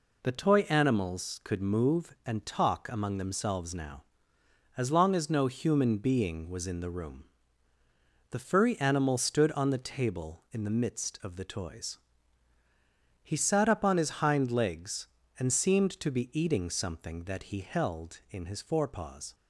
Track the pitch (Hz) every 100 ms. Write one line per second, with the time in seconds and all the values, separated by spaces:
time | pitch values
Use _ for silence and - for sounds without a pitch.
0 | _ _ 131 - 196 202 - 151 147 107
1 | 90 92 - - - 98 98 107 127 170
2 | 165 - - 110 - - 156 85 - 113
3 | 104 98 95 90 107 95 85 87 76 69
4 | _ _ _ _ _ _ _ - 127 160
5 | 190 185 151 151 131 127 160 151 123 104
6 | 127 131 95 80 80 90 90 87 87 87
7 | 78 65 - _ _ _ _ _ _ _
8 | _ _ _ - - 185 240 233 139 139
9 | 135 127 - - 156 139 139 131 - -
10 | 120 87 80 82 _ 117 104 113 120 -
11 | - - 101 87 92 - 85 113 - -
12 | _ _ _ _ _ _ _ _ _ _
13 | _ _ - 151 - 202 214 214 202 180
14 | 151 - 151 147 127 120 107 82 90 -
15 | - _ _ - 127 - 190 196 196 -
16 | 156 127 127 156 170 123 87 - 92 82
17 | - 82 87 92 - 101 92 175 127 80
18 | 85 - _ 101 85 101 - 160 139 -
19 | 73 69 - -